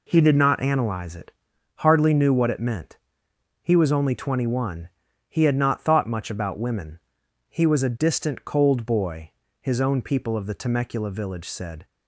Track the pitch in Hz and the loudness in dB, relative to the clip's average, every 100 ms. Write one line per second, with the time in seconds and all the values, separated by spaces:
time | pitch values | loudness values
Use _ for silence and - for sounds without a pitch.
0 | _ 170 156 143 143 - 135 139 117 92 | _ 4 4 4 2 2 0 0 -2 -4
1 | 87 85 - _ _ _ _ _ 156 160 | -8 -12 -16 _ _ _ _ _ 4 4
2 | 156 147 143 127 120 - 120 104 - - | 4 4 2 2 0 0 -4 -4 -8 -20
3 | _ _ _ _ _ _ - 175 151 143 | _ _ _ _ _ _ 2 2 4 2
4 | 143 123 - 127 120 123 113 82 82 _ | 0 -2 -2 -2 -2 -2 -4 -6 -12 _
5 | _ _ _ - 151 135 139 - - 160 | _ _ _ 0 2 4 0 0 2 2
6 | 113 110 - 104 101 76 120 110 78 78 | 2 -6 -6 -4 -4 -4 -4 -4 -8 -14
7 | _ _ _ _ _ - 165 151 131 117 | _ _ _ _ _ 0 2 2 0 0
8 | 160 - 156 131 - 147 143 131 113 113 | 0 0 -4 -6 -4 2 2 2 0 -2
9 | 92 80 80 _ _ _ - 123 135 139 | -2 -6 -14 _ _ _ -4 0 0 -2
10 | - 135 113 110 98 101 123 120 120 117 | -2 -4 -2 -4 -4 -6 -2 -2 -2 -4
11 | 107 95 98 90 82 - 87 80 - _ | -4 -4 -6 -6 -10 -10 -10 -10 -16 _